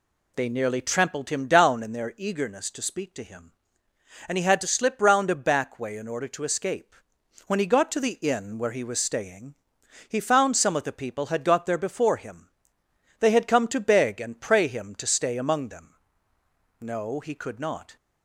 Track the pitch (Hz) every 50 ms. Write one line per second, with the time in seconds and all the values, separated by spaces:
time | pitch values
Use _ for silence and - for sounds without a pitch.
0 | _ _ _ _ _ _ _ - 127 120 120 127 131 127 123 127 127 - - 185
1 | 185 175 - 143 135 - 156 139 135 123 165 170 175 147 123 117 113 110 113 120
2 | 117 117 - - 190 208 190 147 139 113 98 95 - - _ - - - - -
3 | 196 180 _ - 113 95 98 87 82 80 _ _ _ _ _ _ _ _ _ _
4 | _ _ - - - - 180 185 175 190 190 185 190 - - - 247 254 254 -
5 | 208 202 202 202 196 180 175 143 123 156 143 139 131 - - - 117 107 107 107
6 | 110 113 117 120 135 127 - - 151 143 - - - 190 160 90 - _ _ _
7 | _ _ _ _ _ _ _ - - - 196 196 202 180 226 269 311 320 - 294
8 | 254 247 175 _ - 151 131 107 98 101 107 113 120 117 117 131 123 117 120 -
9 | - - - 120 101 92 90 98 117 139 143 _ _ _ _ _ _ _ - -
10 | - _ - 214 190 - 247 262 269 269 247 - - 208 165 147 - 139 - -
11 | 139 123 - - 143 139 165 160 135 170 170 170 170 - 175 160 185 180 - -
12 | 240 220 160 113 - 107 92 82 _ _ _ _ _ _ _ _ _ _ _ _
13 | _ _ _ _ - 220 220 233 220 - 233 240 233 226 - 262 202 - 208 196
14 | 147 110 101 - 113 117 117 _ - - 220 214 180 127 123 117 98 101 101 -
15 | - - - - - 131 120 123 127 143 160 151 135 107 95 85 - _ _ _
16 | _ _ _ _ _ _ _ _ _ _ _ _ _ _ _ _ 117 117 117 113
17 | 107 113 131 147 - 151 147 _ - 135 110 110 147 160 135 - - - - _
18 | _ _ _ _